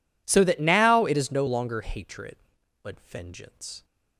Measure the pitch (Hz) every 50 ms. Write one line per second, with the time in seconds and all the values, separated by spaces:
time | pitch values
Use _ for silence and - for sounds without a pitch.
0 | _ _ _ _ _ - - 196 196 175 170 - 151 160 175 208 220 233 233 226
1 | 214 131 151 147 135 - 131 139 139 131 123 120 123 117 117 110 - - - 110
2 | - - - - 104 - - _ _ _ _ _ _ _ _ _ _ 107 90 -
3 | _ _ - - 90 87 87 - 101 - _ _ - - - - _ _ _ _
4 | _ _ _